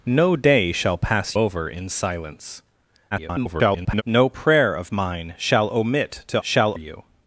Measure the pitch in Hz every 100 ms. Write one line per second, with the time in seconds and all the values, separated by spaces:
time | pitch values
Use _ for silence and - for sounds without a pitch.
0 | - 131 180 165 143 135 87 85 98 87
1 | - 107 - 104 110 90 80 73 92 -
2 | 98 87 78 80 - - _ _ _ _
3 | _ 101 80 87 117 80 110 95 87 104
4 | 113 117 131 - 156 156 117 78 90 101
5 | 92 87 85 85 - 117 107 117 113 143
6 | 120 - - 113 - 127 107 90 76 78
7 | _ _